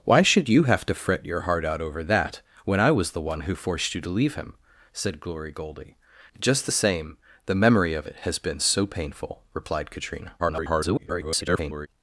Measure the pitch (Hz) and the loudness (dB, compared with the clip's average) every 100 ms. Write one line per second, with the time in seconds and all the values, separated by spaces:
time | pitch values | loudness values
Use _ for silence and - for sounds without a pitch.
0 | - 131 190 208 135 110 139 101 - 95 | 6 6 6 4 6 4 6 2 2 -4
1 | - 92 85 85 87 85 80 78 80 76 | -2 -2 -2 -4 0 0 0 -2 -4 -6
2 | 80 104 73 - _ - - 98 117 135 | 0 0 0 -8 _ -10 0 4 4 4
3 | 85 85 78 78 76 90 - 85 - 87 | 0 -2 -4 -4 -4 -4 -4 -4 -4 -4
4 | 87 92 147 - - - _ _ _ - | -4 0 0 -2 -12 -16 _ _ _ -6
5 | 101 76 87 80 78 73 78 76 - _ | -6 -6 -10 -8 -10 -10 -10 -12 -16 _
6 | _ - - - 120 135 - - 107 85 | _ -20 -20 -2 0 0 0 0 2 0
7 | 78 - _ - - 95 110 113 85 78 | -6 -16 _ -16 -2 4 6 6 4 0
8 | - - 90 - 87 71 - - 101 - | -6 -6 -6 -4 -4 -2 0 2 0 -2
9 | 76 - - - _ - - 78 73 - | -6 -8 -12 -12 _ -10 -4 -6 -4 -10
10 | - - 82 - 85 78 78 80 78 104 | -10 -10 -12 -2 -2 0 0 0 2 -2
11 | - 87 78 82 82 90 76 73 76 _ | -2 -6 -2 -4 0 0 0 -6 -10 _